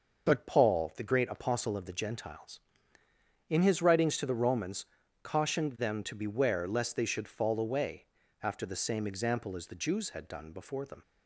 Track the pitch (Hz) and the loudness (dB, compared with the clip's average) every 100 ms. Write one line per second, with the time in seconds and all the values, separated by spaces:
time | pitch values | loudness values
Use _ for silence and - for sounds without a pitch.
0 | _ _ - 147 - 151 117 87 80 - | _ _ 2 2 4 6 6 6 -2 -6
1 | 110 127 123 - - 123 120 101 90 87 | 0 2 2 -2 -2 -2 -2 -4 -6 -6
2 | 107 117 - 76 - - _ _ _ _ | -6 -6 -10 -14 -18 -20 _ _ _ _
3 | _ _ _ _ _ 160 190 170 170 165 | _ _ _ _ _ 4 4 6 6 6
4 | 160 - 131 117 120 127 92 98 - _ | 4 0 -2 2 2 2 -2 -8 -12 _
5 | _ _ - 156 151 - 151 117 117 107 | _ _ -2 0 0 0 -2 -2 -2 -2
6 | 98 107 104 107 131 92 87 117 120 - | -6 -6 -4 2 2 2 0 -2 -2 -2
7 | 113 - 107 - 110 110 113 135 110 78 | -2 -2 -6 -2 0 0 0 -2 -4 -6
8 | _ _ _ _ 107 - 98 95 - 110 | _ _ _ _ -6 -4 -6 -4 -2 -2
9 | 104 95 117 120 107 90 - 87 151 202 | -2 -2 -2 -2 -2 -8 -10 -6 -4 -2
10 | 202 78 73 78 78 87 - 135 139 - | -4 -10 -10 -12 -10 -14 -8 -8 -8 -14
11 | _ _ | _ _